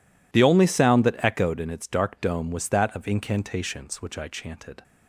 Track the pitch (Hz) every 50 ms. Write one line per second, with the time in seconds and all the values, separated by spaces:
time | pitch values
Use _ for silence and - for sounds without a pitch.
0 | _ _ _ _ _ _ - 117 120 139 170 185 185 180 - - 139 123 123 120
1 | 113 120 - - - 110 - - 98 85 82 76 82 80 82 82 - - - 90
2 | 98 101 - _ - 92 85 85 82 82 85 82 - - - 101 104 110 - 92
3 | - 104 101 104 - - 107 101 101 - - 90 85 - - 71 69 71 - -
4 | - 85 - 82 78 73 - - - 82 80 - - - 65 - _ _ _ _
5 | _